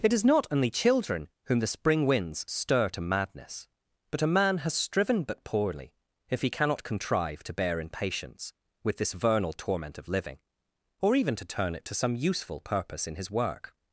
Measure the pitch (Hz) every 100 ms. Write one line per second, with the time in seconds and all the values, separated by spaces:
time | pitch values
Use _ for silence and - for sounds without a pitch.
0 | 214 226 233 302 - 143 127 - 233 262
1 | - 87 76 _ - 123 113 - 156 156
2 | 139 131 85 78 - - - 127 101 -
3 | 87 95 98 - - - - _ _ _
4 | _ 139 156 185 196 185 156 - - -
5 | 202 226 147 - - 104 104 76 65 _
6 | _ _ _ 127 127 - 151 147 - 104
7 | - 104 82 76 - 87 90 85 80 -
8 | 98 - - - - _ _ _ 113 -
9 | 107 90 113 110 87 - - 92 76 -
10 | 76 95 73 67 _ _ _ _ _ _
11 | 196 269 185 110 - - 92 82 - -
12 | 123 120 160 185 - 76 - 101 - 92
13 | - 78 92 107 113 57 - _ _